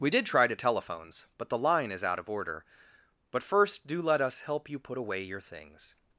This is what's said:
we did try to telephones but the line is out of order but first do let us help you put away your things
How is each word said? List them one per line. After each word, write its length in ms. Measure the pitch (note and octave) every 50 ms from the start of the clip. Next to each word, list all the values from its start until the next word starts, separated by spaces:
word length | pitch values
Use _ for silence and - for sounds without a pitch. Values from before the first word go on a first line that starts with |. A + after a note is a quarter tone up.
we 80 | C#3 D3
did 160 | D3+ B3+ A3+
try 240 | - - C3+ A#2+ A#2+
to 80 | A2+
telephones 720 | - - B2 A#2 G2 - - F2 E2 E2 E2 - - - _ _
but 140 | - - _
the 80 | B2+ A#2
line 340 | B2+ D#3 E3+ D#3+ C3+ G#2+
is 100 | F#2+ F2+
out 160 | G2 F#2 F2+ F2+
of 120 | E2+ -
order 340 | G#2+ G2+ F#2 E2+ D#2+ D#2 - _ - - - - - - _ _ _ _ _ _
but 100 | - B2+
first 440 | - - F#3+ G3+ G3+ G3+ - - _
do 140 | C#3 D3+ F3
let 220 | E3+ D#3+ D3+ C#3+
us 180 | C3+ C3 - -
help 300 | - - D3 D3 - -
you 80 | D3 C#3
put 180 | _ - B2
away 240 | B2+ A#2+ G2+ F#2+ F#2+
your 200 | F#2+ F#2 F#2+ G2
things 520 | - - F2 D#2 D#2 D2 D2+ D#2+ - - - _ _ _ _